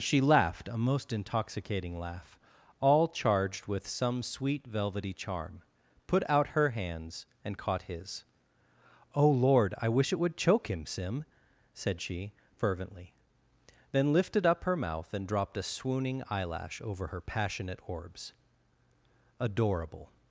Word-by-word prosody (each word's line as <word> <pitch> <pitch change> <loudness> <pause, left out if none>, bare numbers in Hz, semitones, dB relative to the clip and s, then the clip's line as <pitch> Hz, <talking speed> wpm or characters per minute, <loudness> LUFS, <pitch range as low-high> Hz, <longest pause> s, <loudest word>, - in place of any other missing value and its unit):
She 145 - +4
laughed 135 - +5
a 115 - -5
most 125 +1 0
intoxicating 100 -4 -3
laugh, 85 -1 -9 0.4
all 145 +4 +7
charged 100 - +1
with 100 -1 -4
some 125 +3 -1
sweet 135 +4 -2
velvety 100 -3 -3
charm, - - -7 0.5
put 185 +1 +3
out 145 +1 +3
her 150 -1 +6
hands, 85 - -7 0.2
and 100 -1 -4
caught 95 -1 -2
his. 90 +1 -9 0.9
"Oh, 145 +1 +7
Lord! 130 -6 +5
I 115 - +1
wish 135 +4 +3
it 185 - +2
would 170 -1 0
choke 180 - +4
him, 80 -6 -5
Sim," 110 +12 -4 0.5
said 90 -3 -3
she, 95 +3 -6 0.2
fervently, 95 -3 -4 0.8
then 135 +1 +4
lifted 185 +5 +3
up 170 0 +4
her 180 0 +2
mouth 80 - -5
and 100 -2 -4
dropped 100 -1 -1
a 100 - -3
swooning 130 +3 -2
eyelash 85 -5 -4
over 95 -4 -5
her 90 +2 -8
passionate 95 -2 -4
orbs. - - -10 1.1
"Adorable 100 -8 -1
105 Hz, 140 wpm, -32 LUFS, 95-135 Hz, 1.1 s, all